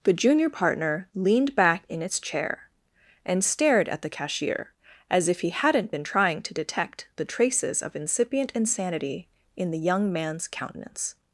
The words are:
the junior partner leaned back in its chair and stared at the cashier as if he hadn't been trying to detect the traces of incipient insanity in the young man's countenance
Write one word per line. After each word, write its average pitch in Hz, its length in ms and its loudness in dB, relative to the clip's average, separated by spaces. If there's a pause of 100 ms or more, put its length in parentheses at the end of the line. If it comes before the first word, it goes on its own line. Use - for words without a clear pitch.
the 190 100 4
junior 302 360 4
partner 160 640 -2
leaned 233 420 2
back 170 320 4
in 165 140 -8
its - 180 -4
chair - 500 -6 (560)
and 185 180 0
stared 254 440 4
at - 140 -6
the 156 80 -8
cashier - 640 -4 (380)
as 180 160 4
if 175 140 0
he 170 80 0
hadn't 285 420 2
been 147 140 -6
trying 196 400 2
to - 100 -12
detect - 640 -6
the 156 100 -4
traces 240 560 0
of - 140 -10
incipient 247 580 -2
insanity 180 760 -2 (300)
in 180 140 -2
the 160 80 -2
young 185 340 2
man's 160 340 -4
countenance - 680 -10 (180)